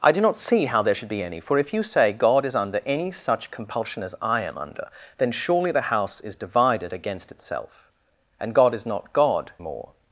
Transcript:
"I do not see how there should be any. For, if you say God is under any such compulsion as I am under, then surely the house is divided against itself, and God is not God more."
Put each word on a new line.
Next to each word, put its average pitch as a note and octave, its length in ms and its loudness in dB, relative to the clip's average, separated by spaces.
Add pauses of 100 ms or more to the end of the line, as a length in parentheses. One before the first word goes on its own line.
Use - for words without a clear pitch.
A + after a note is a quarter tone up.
"I D#3 80 8
do E3 80 0
not G#3 160 4
see A3 300 2
how A#2 160 0
there G#2 140 2
should G#2 140 -12
be G#2+ 120 -2
any. F2 180 -6
For, C#3 200 0
if C#3+ 140 -2
you G#3+ 100 -2
say C3+ 280 4
God A#2 320 4
is C3 120 -6
under G2+ 320 0
any D#3 240 -2
such - 400 -4
compulsion A2+ 500 -6
as F#2+ 200 -8
I A2+ 200 0
am E2+ 160 -8
under, C#2+ 300 -10 (320)
then B2 120 2
surely F3 400 0
the C3+ 180 0
house G#2 320 -2
is G#2 140 -12
divided A2 560 0
against F#2 400 -8
itself, - 600 -10 (480)
and A2+ 160 -6
God B2+ 180 6
is A2 120 -8
not G#2+ 280 -6
God B2+ 440 2
more." D2+ 320 -12 (220)